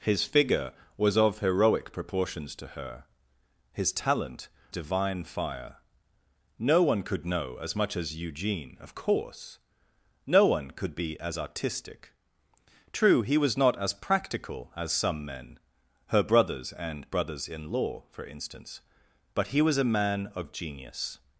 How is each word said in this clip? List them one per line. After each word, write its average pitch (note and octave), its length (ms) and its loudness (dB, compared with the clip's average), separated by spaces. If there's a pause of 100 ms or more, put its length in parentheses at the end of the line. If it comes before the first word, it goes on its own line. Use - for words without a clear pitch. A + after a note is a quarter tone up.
His G#2 220 2
figure G2 500 2 (240)
was G#2 180 4
of G#2+ 260 4
heroic G2 500 4
proportions F2+ 640 -4
to D#2 120 -12
her. B1+ 360 -10 (680)
His F#2+ 200 -2
talent F#2 580 -4 (200)
divine F#2 540 -2
fire. C#2 520 -6 (800)
No D3 240 4
one B2 200 4
could F2 240 -4
know D2 340 -2
as E2 160 -6
much G#2 180 0
as D#2+ 220 -4
Eugene, E2 640 -6
of - 140 -16
course! - 640 -2 (680)
No F#3+ 200 6
one D#2 240 2
could E2+ 260 -4
be D#2+ 240 -4
as E2 180 -4
artistic. - 760 -6 (840)
True, F#3 260 6
he A#2 160 2
was C#3+ 220 4
not C3 200 6
as G2 140 -2
practical - 840 -4
as E2+ 180 -4
some D#2+ 320 0
men C2+ 340 -12 (520)
her G#2+ 120 6
brothers F2 500 2
and D#2 380 -8
brothers D#2 380 -2
in D#2 240 -8
law, F2+ 380 -4
for - 140 -10
instance - 560 -14 (540)
but G2+ 140 0
he C#3+ 120 2
was D#3 160 4
a C3+ 80 2
man G2+ 440 0
of E2 240 -8
genius. C#2 680 -10 (220)